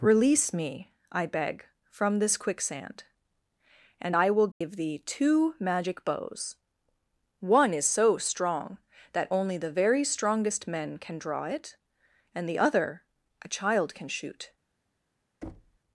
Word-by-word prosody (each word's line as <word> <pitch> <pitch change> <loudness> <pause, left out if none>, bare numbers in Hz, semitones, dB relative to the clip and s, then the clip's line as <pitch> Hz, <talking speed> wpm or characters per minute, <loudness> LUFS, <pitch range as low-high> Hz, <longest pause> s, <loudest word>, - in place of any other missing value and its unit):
Release 245 +8 +6
me, 165 +1 -6 0.2
I - - -1
beg, - - -4 0.2
from 205 0 0
this 210 0 +4
quicksand, 205 -2 -5 1.0
and 175 -1 -2
I 175 +3 +5
will 215 0 +5
give 185 -1 -9
thee 155 -2 -5
two 310 +3 +2
magic 180 -1 -2
bows. - - -5 0.9
One 230 +4 +6
is 145 -2 0
so 220 +1 +5
strong 180 +3 -2 0.3
that 175 - -1
only 190 -1 0
the 165 -2 -6
very 235 - +3
strongest 215 -5 0
men 155 -3 -6
can 165 -1 -11
draw 155 -2 -5
it, 300 +3 -7 0.6
and 175 -1 -5
the 165 -2 -3
other 300 - +2 0.4
a - - -15
child - - 0
can - - -13
shoot.' - - -8
195 Hz, 130 wpm, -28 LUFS, 170-220 Hz, 1.0 s, Release